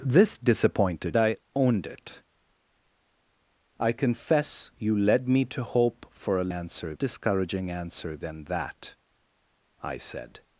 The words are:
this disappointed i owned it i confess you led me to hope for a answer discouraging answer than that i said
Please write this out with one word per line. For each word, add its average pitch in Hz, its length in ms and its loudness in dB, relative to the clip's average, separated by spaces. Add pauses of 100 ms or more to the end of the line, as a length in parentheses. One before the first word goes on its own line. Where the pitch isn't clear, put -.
this 143 360 4
disappointed 95 760 2
i 110 220 2 (180)
owned 127 300 2
it - 360 -16 (1600)
i 117 140 0
confess - 840 -2
you 107 200 0
led 107 280 4
me 131 200 2
to 127 180 -8
hope 120 460 0
for - 280 -2
a 90 160 -2
answer 85 460 -8
discouraging 95 760 -2
answer 87 460 -8
than 78 280 -10
that 82 520 -8 (840)
i 69 180 -8
said 60 420 -10 (180)